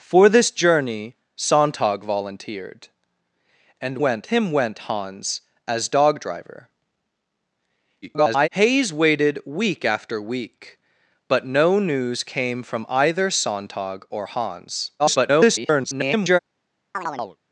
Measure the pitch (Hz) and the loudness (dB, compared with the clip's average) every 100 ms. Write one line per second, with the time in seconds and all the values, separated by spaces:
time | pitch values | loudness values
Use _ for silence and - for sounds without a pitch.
0 | _ 175 202 233 220 - 175 160 131 110 | _ 6 8 6 2 2 2 2 0 -8
1 | 110 _ _ - - 151 147 - 113 101 | -10 _ _ -10 2 2 2 0 -2 -2
2 | 104 101 101 98 - 101 92 - - _ | -4 -6 -6 -12 -12 -10 -12 -18 -20 _
3 | _ _ _ _ _ _ _ _ 131 131 | _ _ _ _ _ _ _ _ -8 0
4 | 143 113 - 233 202 147 117 104 - 107 | 0 0 -2 0 2 0 -2 -6 -6 -6
5 | 95 98 95 - _ _ - 117 107 143 | -6 -10 -10 -10 _ _ -6 -6 0 4
6 | 147 151 95 85 - - - _ _ _ | 4 2 -8 -10 -12 -20 -20 _ _ _
7 | _ _ _ _ _ _ _ _ _ _ | _ _ _ _ _ _ _ _ _ _
8 | - - 151 131 156 180 220 269 233 151 | -12 0 2 4 0 2 2 2 -2 2
9 | 160 147 147 143 - 151 220 147 113 107 | 2 4 0 -2 -10 -4 -4 -2 -2 -4
10 | - 110 104 127 110 _ - _ _ _ | -4 -8 -6 -8 -8 _ -20 _ _ _
11 | _ _ _ 127 131 135 165 196 190 139 | _ _ _ 0 2 2 4 4 0 -2
12 | 123 123 - 143 123 123 123 120 110 131 | -2 -6 -6 -4 -4 -4 -6 -8 -2 2
13 | 151 170 190 - - 101 101 - 95 95 | 2 2 -2 -2 -2 -4 -6 -8 -8 -8
14 | - 104 98 123 110 87 87 - - _ | -10 -8 -6 -6 -6 -8 -12 -10 -10 _
15 | 151 - 123 147 226 202 117 147 127 135 | 0 2 2 6 4 4 0 0 0 -4
16 | 135 220 175 180 _ _ _ _ _ 196 | -2 0 2 2 _ _ _ _ _ -10
17 | 175 139 107 78 _ | -8 -6 -10 -12 _